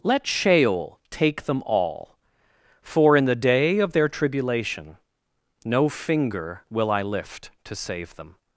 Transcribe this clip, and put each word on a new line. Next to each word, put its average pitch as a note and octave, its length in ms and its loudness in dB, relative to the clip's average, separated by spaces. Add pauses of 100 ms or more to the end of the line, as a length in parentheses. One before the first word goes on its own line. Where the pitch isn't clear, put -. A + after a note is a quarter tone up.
Let B3 240 0
Sheol A#2+ 720 2 (100)
take D3+ 340 -2
them C3+ 220 -4
all, E2+ 520 -4 (640)
for D3+ 340 4
in C#3 100 4
the B2+ 100 2
day C3 440 2
of G3+ 140 -2
their D3+ 180 2
tribulation A#2+ 880 -4 (680)
no C3 240 2
finger G2 800 -4
will A2 200 -2
I G2+ 120 0
lift G2 480 -8 (140)
to G#2+ 120 -12
save F2 400 -10
them." D#2+ 200 -18 (220)